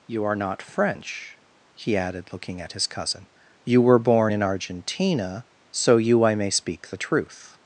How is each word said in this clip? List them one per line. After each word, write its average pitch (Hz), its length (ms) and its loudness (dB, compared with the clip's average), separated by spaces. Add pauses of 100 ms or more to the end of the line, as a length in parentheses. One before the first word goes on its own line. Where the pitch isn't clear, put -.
"You 113 160 -4
are 104 120 0
not 98 280 -4
French," - 720 -4 (380)
he 113 200 -2
added 92 380 -4
looking 92 260 -12
at 85 120 -12
his - 160 -6
cousin. 92 400 -8 (380)
"You 123 160 6
were 123 160 6
born 113 340 4
in 104 140 0
Argentina, 98 1000 -4 (260)
so - 260 4
you 117 260 4
I 110 120 4
may 101 160 -2
speak - 380 -6
the 92 80 -12
truth." - 580 -6 (100)